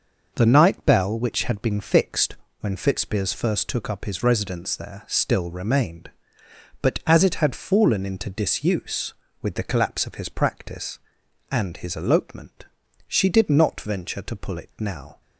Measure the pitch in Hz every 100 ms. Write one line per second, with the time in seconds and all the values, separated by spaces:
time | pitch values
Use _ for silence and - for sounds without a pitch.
0 | _ _ _ - 113 139 175 - - 110
1 | 92 110 117 - - 107 107 104 - -
2 | - - - - _ _ 104 95 - -
3 | - 107 95 - 113 104 - 123 - 101
4 | - 98 120 117 92 87 87 - 85 95
5 | - - - 110 87 87 98 139 98 82
6 | - _ _ _ - - - - 131 -
7 | - 165 185 - 147 - - 208 190 101
8 | 98 95 - 92 101 - 156 180 - -
9 | - _ _ _ 107 - - 120 107 -
10 | - - 92 - 143 - - - - -
11 | _ _ _ _ _ 131 98 85 87 82
12 | 90 160 - - 76 _ - _ _ _
13 | - - 190 220 220 147 160 - 107 98
14 | 87 - - 107 - 87 - - 104 82
15 | 69 - _